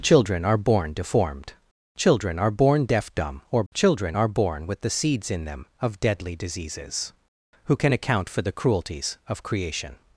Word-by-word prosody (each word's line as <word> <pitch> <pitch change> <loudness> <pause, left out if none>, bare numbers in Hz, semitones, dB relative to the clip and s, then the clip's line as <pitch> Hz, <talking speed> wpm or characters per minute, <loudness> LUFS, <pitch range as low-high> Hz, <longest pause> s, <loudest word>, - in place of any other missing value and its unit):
Children 105 - +5
are 110 +2 +4
born 100 -7 +2
deformed; 70 -1 -1 0.4
children 85 0 +3
are 110 +3 +3
born 140 +6 +5
deaf, 115 -3 0
dumb, 75 -4 -5
or; 120 -2 +3
children 120 - +3
are 110 +2 +3
born 90 -8 -1
with 100 - -6
the 115 - -2
seeds 135 -7 0
in 90 -5 -4
them 75 -4 -11
of 115 -6 -3
deadly 95 -6 -1
diseases. 85 -2 -6 0.5
Who - - +4
can - - +3
account - - +1
for - - -3
the - - -3
cruelties 70 -2 -1
of - - -6
creation? 85 -8 -5
100 Hz, 170 wpm, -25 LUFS, 80-115 Hz, 0.5 s, Children